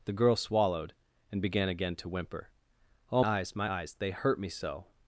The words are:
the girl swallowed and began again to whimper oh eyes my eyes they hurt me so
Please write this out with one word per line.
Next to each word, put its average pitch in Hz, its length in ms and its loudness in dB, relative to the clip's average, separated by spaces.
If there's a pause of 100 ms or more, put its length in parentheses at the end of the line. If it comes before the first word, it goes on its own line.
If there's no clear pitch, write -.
the 104 80 -4
girl 117 220 6
swallowed 92 580 0 (380)
and 98 100 -2
began 95 280 2
again 90 280 -2
to - 120 -10
whimper 87 400 -6 (600)
oh 123 140 4
eyes 104 300 0
my 104 160 -2
eyes 90 260 -4
they 98 160 -2
hurt 131 280 0
me 98 100 -4
so 78 380 -8 (200)